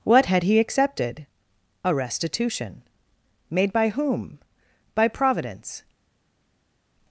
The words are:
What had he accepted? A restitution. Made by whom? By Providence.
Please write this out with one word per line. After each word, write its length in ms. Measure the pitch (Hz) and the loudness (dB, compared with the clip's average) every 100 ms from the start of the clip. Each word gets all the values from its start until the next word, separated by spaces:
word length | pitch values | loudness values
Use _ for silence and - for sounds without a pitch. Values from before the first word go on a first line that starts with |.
What 220 | - 247 | 6 4
had 160 | 262 185 | 6 0
he 140 | 175 220 | 4 2
accepted? 680 | 226 - 277 - 120 151 147 _ _ _ _ _ | 2 0 0 0 -6 -6 -18 _ _ _ _ _
A 100 | 185 | -2
restitution. 880 | 143 123 - 165 - 233 - 107 120 _ _ _ _ _ _ _ | -2 -2 -6 -6 -4 -4 -4 -8 -10 _ _ _ _ _ _ _
Made 200 | 170 196 | 0 2
by 180 | 226 220 | 2 0
whom? 500 | 208 294 160 92 147 _ _ _ _ _ | 0 -2 -2 -6 -14 _ _ _ _ _
By 120 | - 226 | 0 0
Providence. 760 | - 269 208 120 98 - - _ _ _ _ _ _ _ _ _ _ _ _ _ | 2 0 0 -6 -10 -14 -16 _ _ _ _ _ _ _ _ _ _ _ _ _